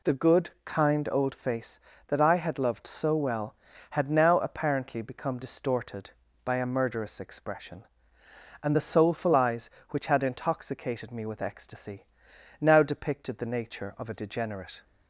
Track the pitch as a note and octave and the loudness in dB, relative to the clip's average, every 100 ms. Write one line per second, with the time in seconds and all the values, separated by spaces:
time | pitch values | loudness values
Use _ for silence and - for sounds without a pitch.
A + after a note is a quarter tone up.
0 | - C#3 E3 E3+ E3+ _ - - D3 D3+ | 0 2 4 4 2 _ -8 0 2 2
1 | D3 C#3 C3+ - C3+ A#2 - - - - | 0 0 -2 -2 -4 -4 -6 -12 -16 -20
2 | _ C#3+ D3+ F3 E3 C#3+ B2+ A2 - - | _ 2 4 4 0 0 -2 -2 -8 -2
3 | D#3 D#3 C#3 A2+ G#2+ _ _ - - - | 0 0 0 -2 -6 _ _ -20 -6 -4
4 | C3+ D#3 D#3+ F3 - - D#3 C3+ B2 A#2 | 0 4 6 4 0 -2 -2 0 -4 -8
5 | G#2+ - C#3+ B2 A#2+ - C#3 B2+ - G2+ | -10 -6 -6 -6 -8 -6 -2 -2 -2 -12
6 | - _ _ _ - B2+ B2+ C3 C3 A2+ | -12 _ _ _ -4 -2 0 0 0 -2
7 | G#2 - F#2+ - - G2 - F2+ - _ | -6 -8 -10 -10 -8 -10 -12 -16 -18 _
8 | _ _ - - - - D3 D3 - E3 | _ _ -20 -20 -20 -6 0 2 4 6
9 | E3 E3 F3+ C#3+ B2 A#2 - - _ C#3+ | 6 4 4 4 4 0 -8 -14 _ -6
10 | - C#3+ C3+ - - D#3+ - - C3+ A#2 | 2 2 2 -2 -2 -2 -6 -6 -6 -8
11 | A2+ A#2+ A2 A2 G2 - - - - G2+ | -8 -8 -8 -6 -6 -8 -16 -12 -12 -12
12 | _ _ _ - - - D3+ D#3 D3 D3 | _ _ _ -20 -20 0 6 6 6 0
13 | - C#3 - A2+ A#2 A#2+ A2 - G2 - | -4 -4 -6 -6 -4 -4 -6 -10 -10 -10
14 | A#2 G#2 G#2 - A2 G2+ F2 - _ _ | -10 -8 -6 -4 -4 -6 -10 -14 _ _